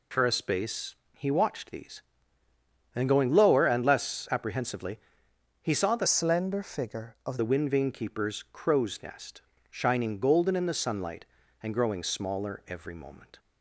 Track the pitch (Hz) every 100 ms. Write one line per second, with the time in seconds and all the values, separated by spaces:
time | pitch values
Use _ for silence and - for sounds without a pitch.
0 | _ - 123 - - 95 107 - - -
1 | _ _ 139 147 214 - - 76 - -
2 | _ _ _ _ _ _ _ _ _ 120
3 | 131 139 127 160 208 135 156 123 123 135
4 | - - - 123 110 101 123 - 92 107
5 | _ _ _ _ _ _ - 147 196 233
6 | 180 - 165 170 190 202 202 - 120 113
7 | 117 _ - 127 113 135 147 139 135 -
8 | 107 - 104 - - - - 147 110 -
9 | - - - - _ _ _ - 127 123
10 | 113 101 131 165 175 185 175 156 127 104
11 | 87 85 - _ _ _ 110 110 117 95
12 | - - 95 98 101 101 - 87 92 85
13 | 71 - - - _ _